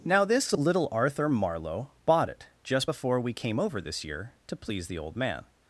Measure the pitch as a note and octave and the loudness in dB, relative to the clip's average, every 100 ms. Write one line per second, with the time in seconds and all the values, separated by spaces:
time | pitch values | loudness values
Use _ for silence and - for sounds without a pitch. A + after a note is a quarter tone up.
0 | E3 G3 G3 A#3+ - F#3 D3 F3+ D#3 A2 | 4 4 4 2 2 2 4 4 2 2
1 | C#3 C#3+ D3+ B2 F#2 E2 D#2+ F2 C#3 _ | 2 2 0 2 2 -2 -4 -6 -6 _
2 | - D#3+ A2 - - _ - C3 C#3+ D3 | 2 4 2 -4 -18 _ -2 0 0 -2
3 | B2+ B2 A#2+ A2+ A#2+ A2 G#3 A2+ D#2 - | 0 0 0 -4 -2 0 -2 -4 -6 -8
4 | D2+ D2+ A2+ _ - - - G2+ F2 E2+ | -8 -8 -10 _ -12 -10 -6 -6 -4 -8
5 | D2+ F2+ B2+ C2+ - _ | -6 -6 -4 -6 -12 _